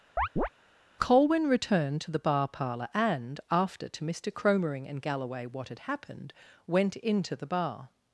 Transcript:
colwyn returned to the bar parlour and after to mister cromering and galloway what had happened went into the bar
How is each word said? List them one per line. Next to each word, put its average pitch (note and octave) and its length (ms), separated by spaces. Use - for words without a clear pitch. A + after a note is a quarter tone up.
colwyn D4 480
returned D#3+ 540
to E3+ 100
the D#3 80
bar C#3+ 260
parlour A#2+ 480
and D3 460
after F3+ 380
to - 160
mister E3 260
cromering E3 560
and C#3 160
galloway B2+ 440
what B2 240
had A#2+ 100
happened - 540
went F#3 300
into G#3 400
the C#3+ 100
bar C3+ 400